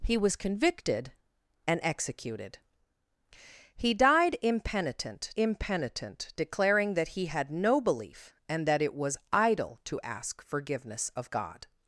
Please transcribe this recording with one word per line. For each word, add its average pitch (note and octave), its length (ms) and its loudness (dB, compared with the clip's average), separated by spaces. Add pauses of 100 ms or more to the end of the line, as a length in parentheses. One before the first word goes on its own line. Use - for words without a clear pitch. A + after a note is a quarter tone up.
He A#3 160 2
was G3+ 180 2
convicted G3+ 760 0 (540)
and D#3+ 160 2
executed. A#2+ 760 -6 (1160)
He A#3 180 0
died D4+ 480 6
impenitent G3 960 -2
impenitent, F3+ 1000 -2
declaring G3+ 580 2
that E3 140 0
he F#3 180 -4
had C#3+ 240 -4
no G#3+ 300 2
belief, A#2+ 520 -2 (160)
and D#3+ 180 0
that D3+ 160 4
it C#3+ 120 0
was C#3+ 220 -2 (160)
idle G3 520 2
to - 180 -6
ask - 400 -10
forgiveness C#3 680 -6
of B2+ 200 -10
God. G2 360 -6 (200)